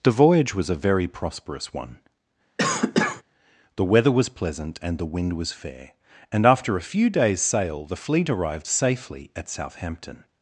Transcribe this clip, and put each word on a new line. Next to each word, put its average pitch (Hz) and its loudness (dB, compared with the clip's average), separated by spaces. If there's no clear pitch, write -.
The 131 6
voyage 147 6
was 92 -2
a 87 2
very 95 2
prosperous - -10
one. 62 -10
The 98 0
weather 113 6
was 127 2
pleasant 80 -6
and 87 -2
the 85 -4
wind 87 -2
was 82 -6
fair, 65 -14
and 107 2
after 120 4
a 85 -4
few 226 0
days' 120 2
sail 80 -2
the - -6
fleet 160 0
arrived 82 -2
safely 123 -4
at 85 -10
Southampton. 82 -10